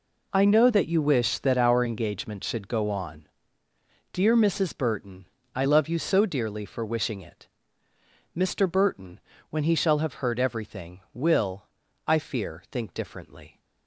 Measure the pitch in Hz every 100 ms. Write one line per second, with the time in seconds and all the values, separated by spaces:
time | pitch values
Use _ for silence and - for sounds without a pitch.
0 | _ _ _ 190 202 214 247 208 151 165
1 | 147 131 120 - 139 127 123 123 120 110
2 | 110 101 - 104 - 117 98 113 104 101
3 | 85 78 76 _ _ _ _ _ _ _
4 | _ - 202 233 208 - 190 - 123 107
5 | 98 95 92 _ _ 127 139 151 151 165
6 | - 190 214 143 110 104 104 - 110 113
7 | - 101 82 _ - _ _ _ _ _
8 | _ _ _ 170 185 - 190 185 196 -
9 | 92 87 _ - _ 156 151 165 170 151
10 | 156 - 127 117 127 117 104 101 85 92
11 | _ 117 156 147 101 95 _ _ _ _
12 | - 160 - 123 92 80 _ 123 110 -
13 | 101 95 76 80 78 _ _ _